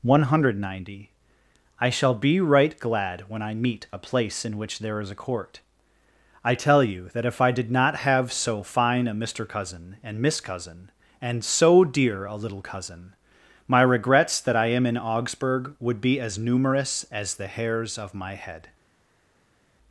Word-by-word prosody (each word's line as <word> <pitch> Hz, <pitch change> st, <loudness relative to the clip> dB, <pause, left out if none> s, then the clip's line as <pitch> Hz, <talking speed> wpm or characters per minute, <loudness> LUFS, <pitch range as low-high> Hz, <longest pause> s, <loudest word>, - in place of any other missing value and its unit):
One 140 Hz, +5 st, +6 dB
hundred 135 Hz, -7 st, +2 dB
ninety, 100 Hz, +1 st, -10 dB, 0.7 s
"I 120 Hz, +1 st, +2 dB
shall 125 Hz, +1 st, +2 dB
be 145 Hz, -, +2 dB
right 145 Hz, -4 st, +4 dB
glad 100 Hz, -6 st, -3 dB
when 110 Hz, 0 st, -8 dB
I 105 Hz, 0 st, -6 dB
meet 115 Hz, -1 st, -3 dB
a 100 Hz, -, -11 dB
place 115 Hz, +3 st, -3 dB
in 110 Hz, -3 st, -7 dB
which 110 Hz, +1 st, -7 dB
there 105 Hz, -1 st, -6 dB
is 100 Hz, -2 st, -9 dB
a -, -, -13 dB
court. -, -, -8 dB, 0.8 s
I 120 Hz, +1 st, +2 dB
tell 145 Hz, +3 st, +5 dB
you 90 Hz, -6 st, -5 dB
that 120 Hz, 0 st, -5 dB
if 120 Hz, +1 st, -3 dB
I 125 Hz, 0 st, +6 dB
did 125 Hz, -2 st, -3 dB
not 130 Hz, +1 st, +2 dB
have 130 Hz, -2 st, +2 dB
so 110 Hz, -5 st, -2 dB
fine 120 Hz, +1 st, +1 dB
a -, -, -7 dB
Mister 115 Hz, +1 st, -6 dB
Cousin 95 Hz, -2 st, -10 dB
and 110 Hz, 0 st, -10 dB
Miss 155 Hz, +3 st, +1 dB
Cousin 90 Hz, 0 st, -12 dB, 0.3 s
and 120 Hz, -2 st, -5 dB
so 170 Hz, -, +7 dB
dear 125 Hz, -, 0 dB
a 105 Hz, +1 st, -9 dB
little 105 Hz, -2 st, -9 dB
cousin, 90 Hz, -1 st, -13 dB, 0.5 s
my 125 Hz, 0 st, +6 dB
regrets 125 Hz, +1 st, +4 dB
that 125 Hz, -, -1 dB
I 110 Hz, 0 st, +3 dB
am 125 Hz, +2 st, +2 dB
in 120 Hz, 0 st, -1 dB
Augsburg 125 Hz, +4 st, -3 dB
would 120 Hz, -3 st, -3 dB
be 130 Hz, +2 st, +2 dB
as 110 Hz, -6 st, -6 dB
numerous 130 Hz, +4 st, 0 dB
as 105 Hz, -4 st, -4 dB
the 100 Hz, -, -10 dB
hairs 115 Hz, +1 st, -4 dB
of 100 Hz, -3 st, -12 dB
my 95 Hz, 0 st, -10 dB
head." -, -, -15 dB
115 Hz, 180 wpm, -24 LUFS, 100-125 Hz, 0.8 s, so